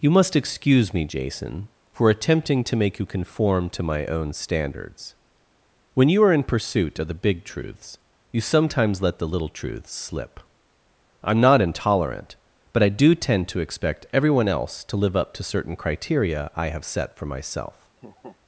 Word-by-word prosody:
"You 145 - +5
must 190 +1 +5
excuse 130 -6 +3
me, 80 -3 0
Jason, 75 +8 -8 0.2
for 115 -2 +4
attempting 140 +4 +2
to 120 - -2
make 105 -4 0
you 100 - -4
conform 95 -1 -1
to 90 - -6
my 75 -2 -3
own 80 -2 -4
standards. 75 -4 -6 0.8
When 130 +2 +6
you 205 +6 +6
are 195 -4 +7
in 145 -3 +3
pursuit 110 - -2
of 80 - -4
the 85 +2 -9
big 95 -5 0
Truths, - - -12 0.3
you 115 - -1
sometimes 115 - +2
let 90 - 0
the 85 - -3
little 80 -2 -3
Truths - - -10
slip. - - -8 0.8
I'm 105 +4 +1
not 130 +1 +8
intolerant, 95 0 -1 0.4
but 120 - +3
I 100 - +6
do 150 +11 +6
tend 95 - 0
to 95 - -5
expect 80 - -4
everyone 135 -5 +4
else 95 - -3
to - - -9
live 100 -2 0
up - - -1
to - - -9
certain - - -4
criteria 75 -3 -2
I 80 0 -3
have 75 -2 -8
set - - -5
for - - -10
myself. 65 -2 -9
100 Hz, 170 wpm, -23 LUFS, 85-130 Hz, 0.8 s, not